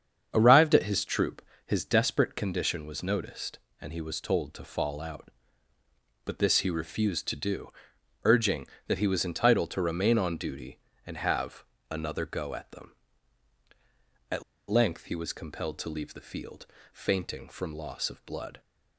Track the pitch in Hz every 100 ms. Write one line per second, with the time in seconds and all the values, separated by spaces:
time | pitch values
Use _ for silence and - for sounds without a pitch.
0 | _ _ _ 107 117 139 160 151 98 98
1 | - - 76 - - - - 98 - 113
2 | 117 - 127 - 98 90 82 85 76 76
3 | 90 101 71 - - - _ _ 80 82
4 | 78 - - 92 73 - - - 76 73
5 | 80 76 - _ _ _ _ _ _ _
6 | _ _ - - 98 - 92 82 - -
7 | 107 82 - 76 98 90 67 - - _
8 | _ _ - 120 110 76 67 - - 92
9 | 101 92 90 82 120 107 85 - 85 85
10 | 104 113 92 82 80 67 64 - _ _
11 | - 82 90 71 65 - _ _ _ 78
12 | 78 78 80 82 73 62 - - - _
13 | _ _ _ _ _ _ _ _ _ _
14 | _ _ _ 90 - _ - 110 107 82
15 | - 85 85 - 82 - 82 78 85 78
16 | 73 - - 80 - - - - - -
17 | - 95 87 71 - - 87 76 76 -
18 | - - - 76 - - _ _ _